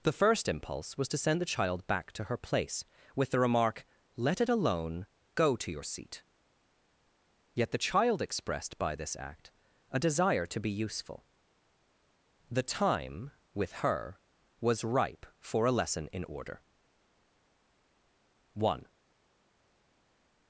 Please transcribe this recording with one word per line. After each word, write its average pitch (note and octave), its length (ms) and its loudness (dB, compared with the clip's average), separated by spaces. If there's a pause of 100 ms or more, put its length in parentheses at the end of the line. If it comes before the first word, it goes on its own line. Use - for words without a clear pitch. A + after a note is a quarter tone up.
The D3+ 100 2
first G#3+ 360 4
impulse D2+ 480 -6
was C3+ 120 -2
to - 80 -2
send D#3+ 240 2
the F3 100 -2
child F2+ 340 0
back F#2 280 -2
to A2 120 -6
her A#2+ 120 -2
place - 460 -2 (320)
with C3+ 140 2
the C3 100 4
remark, A#2+ 460 4 (300)
"Let C#3 260 0
it A#3+ 80 2
alone; F#2 560 0 (300)
go D3+ 200 4
to - 160 -6
your C#2+ 120 -8
seat." - 400 -12 (1300)
Yet A#2 160 2
the - 160 -2
child G#3 360 2
expressed - 580 -4
by D#2+ 160 0
this D2 200 -6
act C#2 360 -14 (400)
a C3+ 80 -2
desire D3+ 480 2
to - 120 -6
be G#2 260 -2
useful; - 400 -10 (1200)
the B2 140 0
time, F#2 680 -2 (220)
with - 300 -2
her, E2 360 -2 (400)
was A#2 240 2
ripe A2+ 420 0 (140)
for A2+ 260 2
a B2+ 60 4
lesson E2+ 400 0
in F2+ 120 -4
order. - 380 -10 (1900)
One G#2 340 0 (1600)